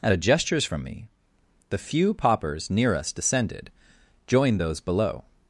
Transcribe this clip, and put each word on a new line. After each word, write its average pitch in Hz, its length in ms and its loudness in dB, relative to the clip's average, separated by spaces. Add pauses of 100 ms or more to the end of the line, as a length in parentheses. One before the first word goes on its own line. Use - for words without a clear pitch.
At 110 100 4
a 95 60 4
gestures 135 480 2
from 71 200 -4
me 101 240 -14 (600)
the 101 80 -2
few 185 360 0
paupers 82 560 0
near 110 260 2
us 69 160 -4
descended - 600 -4 (560)
joined 123 320 4
those 82 240 -2
below. 92 440 -2 (240)